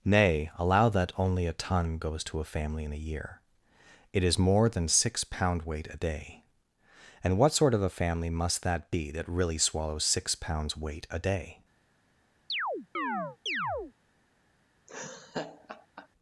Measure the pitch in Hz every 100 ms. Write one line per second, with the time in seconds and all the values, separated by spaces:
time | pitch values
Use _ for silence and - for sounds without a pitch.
0 | 98 104 101 78 78 - 87 95 117 98
1 | 90 - 95 90 85 - - 92 85 80
2 | 80 78 - 78 76 80 76 78 76 73
3 | 78 76 - - _ _ _ _ - -
4 | _ - 90 82 92 101 113 98 82 -
5 | 113 - - - 92 87 80 78 - -
6 | 82 76 - - _ _ _ _ _ -
7 | - - 92 92 135 - 147 113 95 -
8 | 87 85 85 82 87 - 92 85 - 87
9 | 73 78 85 87 90 78 - 80 78 78
10 | - - - - - 78 78 - 76 73
11 | - 85 95 95 - - _ _ _ _
12 | _ _ _ _ _ - - 440 214 -
13 | 1017 784 571 480 - 1077 1077 587 330 _
14 | _ _ _ _ _ _ _ _ - -
15 | - - - - - - - - _ -
16 | - _